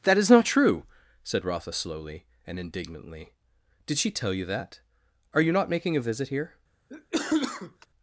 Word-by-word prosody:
"That 190 0 +6
is 210 +1 +3
not 235 -2 +10
true!" 280 +4 +3 0.4
said - - -3
Rotha - - -5
slowly 80 +2 -7 0.2
and 90 - -10
indignantly. 85 -2 -12 0.5
"Did 150 -1 -2
she 225 - +2
tell 105 - -3
you 95 0 -4
that?" 95 +2 -7 0.5
"Are 155 - +5
you 165 +1 +3
not 195 +2 +1
making 170 -1 -1
a - - +2
visit 120 +2 -4
here?" 145 +4 -6
135 Hz, 155 wpm, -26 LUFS, -, 0.5 s, not